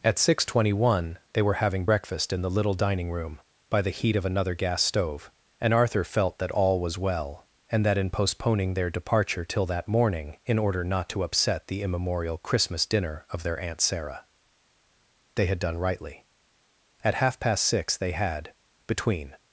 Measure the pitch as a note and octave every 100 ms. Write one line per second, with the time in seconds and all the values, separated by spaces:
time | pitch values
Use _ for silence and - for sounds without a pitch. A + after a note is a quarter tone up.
0 | A#2+ - - D#3+ - A#2+ G#2+ G2+ A#2+ G2
1 | E2+ E2+ _ - G#2 F#2+ G#2+ F#2+ F#2 G#2+
2 | - F2+ - F#2 F#2 F#2+ G#2 F#2+ G2+ F#2+
3 | F2 E2+ D#2+ D2+ _ _ _ G#2+ F#2+ -
4 | A#2 G#2 F2+ F#2+ F#2 F2 F#2 F2 - A2
5 | E2+ D2 - _ _ _ A2+ A#2 A#2+ -
6 | - - F#2 - F#2 - F#2+ F#2 F2 F2
7 | F#2+ E2+ C#2+ D#2 _ _ _ A2 G#2 G2
8 | F#2+ - G2 - A#2 G#2+ F#2 F#2 F2+ F2
9 | - A2 G2 - E2+ A2+ F2+ F2 F#2+ A2
10 | A#2 E2+ D2 - - A2 G#2 F#2 F2 F#2+
11 | F2+ G2+ F2 - - E2 - G2 G2 F2
12 | F2+ F2 E2 D#2+ - A#2 - E2+ - A2
13 | F2 D2+ - E2+ E2+ E2 F2+ D#2+ - F2
14 | D2 C#2 - _ _ _ _ _ _ _
15 | _ _ _ - F#2 F#2 E2+ E2+ F#2 F2+
16 | D2+ - _ _ _ _ _ _ _ _
17 | A2 - C3 - A#2+ G2+ - G#2+ - -
18 | F#2 E2+ G2 D2+ D2+ _ _ _ - F2+
19 | - F2+ C#2 - _